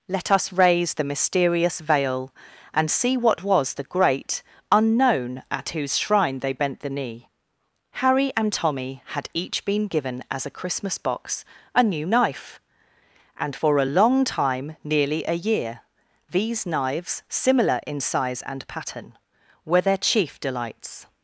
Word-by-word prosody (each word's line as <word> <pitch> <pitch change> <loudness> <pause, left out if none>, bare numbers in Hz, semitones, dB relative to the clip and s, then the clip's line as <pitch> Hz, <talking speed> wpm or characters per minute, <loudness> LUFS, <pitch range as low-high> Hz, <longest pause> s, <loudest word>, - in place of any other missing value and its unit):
Let 195 +1 -3
us 195 0 +4
raise 175 -2 +4
the 150 - -2
mysterious 170 +4 +1
veil 135 -4 0 0.4
and 155 0 +2
see 250 +7 +2
what 225 -7 +2
was 190 -9 +2
the 140 - -7
great 160 -4 +1 0.3
Unknown 220 - +3
at - - -4
whose 145 -5 -1
shrine 190 -11 +2
they 135 0 -1
bent 140 0 -3
the 140 - -6
knee. 120 -4 -7 0.7
Harry 260 +1 +3
and 215 -1 +1
Tommy 135 -6 -2
had 145 - -6
each 170 +2 -3
been 210 +1 0
given 130 -7 -3
as 135 - -4
a 140 - -9
Christmas 185 +2 -3
box - - -4 0.3
a 250 - +7
new 170 -10 0
knife; 235 +6 0 0.8
and 140 -2 -4
for 145 +1 +2
a 135 - +3
long 220 - +4
time 135 - -1
nearly 150 0 +1
a 165 - +1
year 170 - -2 0.5
these 220 +4 -1
knives, 155 0 -2
similar 260 -3 +3
in 145 -1 -5
size 125 -1 -1
and 135 -1 -9
pattern, - - -9 0.5
were 180 +3 +4
their 195 0 +1
chief 195 - +2
delights. 125 -4 -6
160 Hz, 150 wpm, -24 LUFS, 135-200 Hz, 0.8 s, a